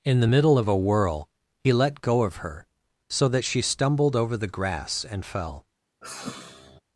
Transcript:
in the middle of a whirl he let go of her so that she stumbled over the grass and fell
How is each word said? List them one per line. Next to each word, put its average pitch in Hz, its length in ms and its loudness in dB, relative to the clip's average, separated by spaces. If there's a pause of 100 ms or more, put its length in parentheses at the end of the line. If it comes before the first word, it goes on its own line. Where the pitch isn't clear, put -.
in 131 160 2
the 117 80 4
middle 139 320 6
of 110 120 2
a 98 80 2
whirl 95 520 0 (300)
he 131 140 2
let 139 280 0
go 120 220 2
of 98 140 -4
her 80 300 -12 (420)
so - 180 0
that 123 160 0
she - 180 -2
stumbled 143 540 0
over 117 220 0
the 104 100 -4
grass 92 580 -6
and 98 200 -8
fell 80 420 -8 (1300)